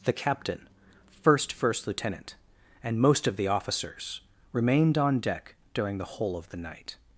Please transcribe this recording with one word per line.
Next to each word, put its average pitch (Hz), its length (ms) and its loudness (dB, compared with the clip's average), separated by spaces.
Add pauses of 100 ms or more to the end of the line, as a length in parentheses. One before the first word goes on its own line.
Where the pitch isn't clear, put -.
The 123 100 0
captain, - 540 -4 (440)
first - 420 2
first - 320 -2
lieutenant, - 500 -6 (480)
and 117 160 -4
most 139 280 4
of 98 100 -2
the 101 100 0
officers, - 720 -4 (320)
remained 139 440 4
on 143 220 2
deck - 360 -6 (180)
during 101 240 -2
the - 220 -10
whole 95 180 -2
of 85 120 -10
the - 80 -12
night. 80 380 -12 (220)